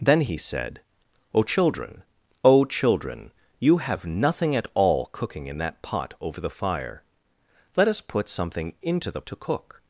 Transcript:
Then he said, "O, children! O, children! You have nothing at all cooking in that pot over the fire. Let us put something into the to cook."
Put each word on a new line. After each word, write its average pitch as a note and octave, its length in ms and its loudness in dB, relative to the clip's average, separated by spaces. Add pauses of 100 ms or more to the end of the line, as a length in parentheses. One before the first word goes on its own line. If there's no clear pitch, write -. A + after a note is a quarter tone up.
Then C#3+ 200 6
he A2+ 140 -2
said, B1 460 -6 (500)
"O, A2 120 4
children! A2+ 600 -2 (400)
O, C3+ 220 8
children! C#2 680 -2 (280)
You D#3 180 4
have B2+ 260 -4
nothing C#3 520 0
at A#2 180 -2
all E2+ 380 4
cooking D2+ 340 -8
in C#2+ 140 -8
that E2 240 -6
pot E2+ 360 -6
over E2 220 -8
the E2 80 -4
fire. C#2 540 -6 (720)
Let G3+ 120 4
us G#3+ 140 -2
put - 260 -4
something E2+ 540 -4
into E3+ 300 -2
the D2+ 140 -8
to - 100 -12
cook." - 540 -8